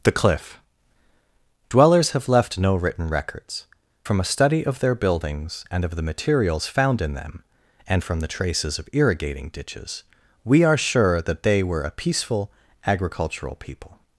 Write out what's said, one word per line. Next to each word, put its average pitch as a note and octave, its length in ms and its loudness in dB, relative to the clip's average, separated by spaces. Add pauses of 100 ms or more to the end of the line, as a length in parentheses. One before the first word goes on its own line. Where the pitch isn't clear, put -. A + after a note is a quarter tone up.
The - 80 4
Cliff - 480 0 (1080)
Dwellers D#3+ 440 6
have C3 140 -2
left B2 300 2
no F#2+ 180 4
written E2+ 320 -2
records, - 580 -6 (360)
from G2 180 0
a F#2 60 -2
study D#3 360 2
of C3 180 -4
their B2+ 140 2
buildings D#2+ 760 -2
and F2+ 160 0
of E2 100 -6
the E2 60 -4
materials E2 640 0
found C3+ 340 0
in D2+ 140 -2
them, - 300 -12 (440)
and F2+ 160 2
from E2 160 -2
the D#2 80 -4
traces E2 500 -4
of - 140 -12
irrigating D2+ 560 0
ditches, - 560 -14 (400)
we D3 200 6
are D#3+ 120 4
sure F2+ 460 2
that D#2+ 220 -4
they G2+ 180 4
were F2+ 180 -2
a C#2+ 100 -4
peaceful, A2+ 600 -4 (340)
agricultural E2+ 720 -4
people. - 440 -18 (180)